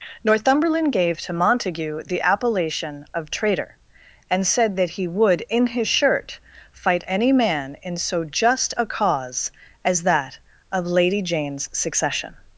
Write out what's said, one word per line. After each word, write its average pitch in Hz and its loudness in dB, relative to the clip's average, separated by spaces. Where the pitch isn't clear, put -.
Northumberland 294 4
gave 175 2
to - -6
Montague 170 0
the 180 -4
appellation 170 -2
of 160 -6
traitor; 180 -2
and 185 0
said 220 0
that 180 0
he 180 -4
would 180 2
in 240 0
his 233 -4
shirt - 0
fight 180 -2
any 208 2
man 165 2
in 175 -4
so 170 -4
just 226 0
a 233 0
cause 139 -2
as 180 0
that 147 0
of 180 -2
Lady 180 2
Jane's 151 -4
succession. - -4